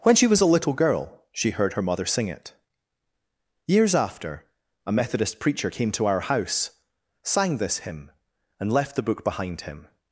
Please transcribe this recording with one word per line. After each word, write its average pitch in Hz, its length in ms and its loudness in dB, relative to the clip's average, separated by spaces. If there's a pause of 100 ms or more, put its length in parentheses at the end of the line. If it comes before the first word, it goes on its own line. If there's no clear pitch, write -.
"When 233 120 6
she 240 120 4
was 208 140 6
a 196 40 6
little 165 280 4
girl 131 580 0
she - 200 -2
heard 101 220 0
her 110 80 -4
mother 90 240 -2
sing 113 220 -2
it. - 260 -12 (1120)
Years 196 280 4
after, 87 500 -4 (400)
a 98 60 -4
Methodist 113 480 -2
preacher 143 300 -2
came 110 240 -2
to 110 140 -2
our 98 160 2
house, - 500 -4 (520)
sang 185 340 0
this 101 220 -4
hymn, 76 320 -12 (480)
and 104 120 -2
left 135 240 0
the 127 60 0
book 107 220 -4
behind 92 380 -4
him. 76 260 -14 (240)